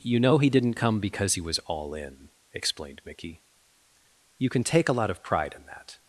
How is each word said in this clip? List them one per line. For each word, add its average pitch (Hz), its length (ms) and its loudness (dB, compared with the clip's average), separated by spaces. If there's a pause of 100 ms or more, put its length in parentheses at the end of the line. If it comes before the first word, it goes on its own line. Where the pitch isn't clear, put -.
"You 120 160 2
know 131 200 6
he 143 100 4
didn't 123 240 4
come 113 260 2
because 98 360 0
he 92 60 -6
was 82 180 -4
all 76 340 -6
in," 69 360 -12 (240)
explained - 520 -10
Mickey. - 380 -16 (920)
"You 131 120 0
can 123 140 0
take 160 260 2
a 143 40 2
lot 110 180 0
of 90 100 -6
pride 78 340 -2
in - 100 -20
that. - 320 -20 (100)